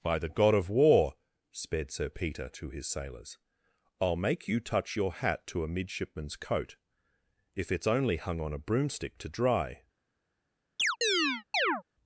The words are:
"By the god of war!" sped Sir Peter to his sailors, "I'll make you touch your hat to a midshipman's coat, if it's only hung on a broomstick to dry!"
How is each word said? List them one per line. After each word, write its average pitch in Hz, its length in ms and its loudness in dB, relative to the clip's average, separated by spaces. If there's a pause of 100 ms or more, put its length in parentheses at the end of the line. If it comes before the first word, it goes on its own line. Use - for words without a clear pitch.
"By 82 140 0
the 85 120 -4
god 107 260 4
of 95 120 0
war!" 107 460 4 (380)
sped - 400 -6
Sir 73 180 -4
Peter 73 400 -6
to - 200 -12
his 67 180 -10
sailors, 67 500 -10 (640)
"I'll 90 160 2
make 101 320 -2
you 110 120 -2
touch - 380 -4
your 95 160 0
hat - 360 -4
to 85 160 -4
a 78 40 -6
midshipman's 85 680 -8
coat, - 400 -6 (760)
if 92 160 -6
it's 90 160 -2
only 117 300 0
hung 85 240 -6
on 76 140 -6
a 73 40 -8
broomstick 120 600 -4
to - 100 -12
dry!" 92 540 -2 (2250)